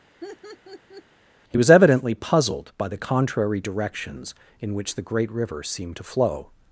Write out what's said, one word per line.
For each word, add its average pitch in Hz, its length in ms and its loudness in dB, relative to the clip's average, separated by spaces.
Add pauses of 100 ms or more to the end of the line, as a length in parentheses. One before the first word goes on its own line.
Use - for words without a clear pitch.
(1500)
He 120 100 -2
was 120 160 4
evidently 147 440 8
puzzled 110 640 -2
by 98 120 -6
the 101 80 -8
contrary 110 640 0
directions 104 720 -8 (280)
in 104 140 -6
which 101 200 -6
the 101 80 -8
great 113 280 -2
river 110 320 -6
seemed 87 340 -8
to 92 60 -14
flow. 85 500 -2 (180)